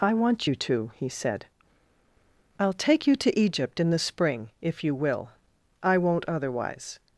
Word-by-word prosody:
"I 200 +3 +4
want 235 -3 +2
you 145 -3 +2
to," 115 -4 -2
he 130 - -5
said. - - -4 1.1
"I'll 195 -1 +2
take 295 - +3
you 280 - +8
to 230 - +2
Egypt 175 - +1
in 170 0 +3
the 165 - +3
spring, 140 - -1
if 165 0 -4
you 150 -3 0
will. 145 +1 -2 0.5
I 185 0 +5
won't 175 -1 +2
otherwise." 135 -7 -5
165 Hz, 165 wpm, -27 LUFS, 135-200 Hz, 1.1 s, you